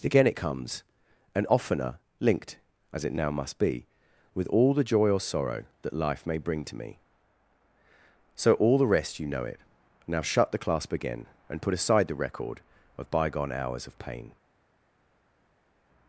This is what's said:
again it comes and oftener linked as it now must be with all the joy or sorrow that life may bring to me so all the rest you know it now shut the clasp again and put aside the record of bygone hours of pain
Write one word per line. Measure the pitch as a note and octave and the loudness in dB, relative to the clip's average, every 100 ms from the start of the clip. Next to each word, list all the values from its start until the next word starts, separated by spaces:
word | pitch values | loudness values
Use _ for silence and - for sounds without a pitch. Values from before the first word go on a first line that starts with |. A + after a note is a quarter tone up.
again | - C3+ | 6 6
it | C3 | 6
comes | - E2 C2 B1 - _ _ _ _ _ | 2 -4 -4 -8 -12 _ _ _ _ _
and | F#2+ - | -2 4
oftener | A#2+ - D#2+ B1+ C#2+ _ _ | 2 2 -2 -2 -8 _ _
linked | A#2+ F#2 - - _ _ _ | 2 2 -2 -20 _ _ _
as | D2 | -6
it | D2+ | -4
now | D#2 D2+ | -2 -2
must | D2 C#2 - | -2 -6 -2
be | F#2+ B1 - _ _ _ _ | 0 0 -10 _ _ _ _
with | F#2+ F#2 | -6 0
all | G#2+ C3 | 4 4
the | C#3 | 4
joy | B2 A2 G#2 | 2 4 4
or | G2 | 2
sorrow | - D#2 C2 A1+ A1+ _ | -2 -4 -4 -6 -10 _
that | - | -8
life | D#2+ D#2 C#2 | -2 -2 -2
may | E2 D#2+ | -4 -4
bring | E2+ D#2 C#2+ | -2 -4 -6
to | |
me | A1+ A1 G1+ _ _ _ _ _ _ _ _ _ _ _ _ _ | -10 -12 -14 _ _ _ _ _ _ _ _ _ _ _ _ _
so | - A#2 | 0 4
all | - A2 C3+ | 6 4 4
the | B2+ | 4
rest | F2+ D2 - | 2 0 -8
you | D2+ | -6
know | C#2 | -4
it | A#1 G1+ _ _ _ _ - | -6 -10 _ _ _ _ -4
now | E2 | -4
shut | D#2 - - | 0 2 2
the | G2 | 0
clasp | - D#2+ - | -2 -2 -2
again | E2 C2 A#1 A1 _ _ | -6 -4 -8 -12 _ _
and | D#2+ | -6
put | G2+ | -4
aside | F#2 - A2 E2 | -2 2 2 2
the | C#2+ | -2
record | C2+ - A1+ A1+ _ _ _ - | -6 -6 -10 -10 _ _ _ -16
of | C2+ | -4
bygone | D#2+ D#2+ D2 C#2+ | 0 0 -2 -4
hours | C2 B1+ B1+ C2+ | -4 -6 -6 -10
of | - | -14
pain | - A#1+ A1 _ _ _ _ _ _ _ _ _ _ _ _ _ _ _ _ _ | -12 -10 -12 _ _ _ _ _ _ _ _ _ _ _ _ _ _ _ _ _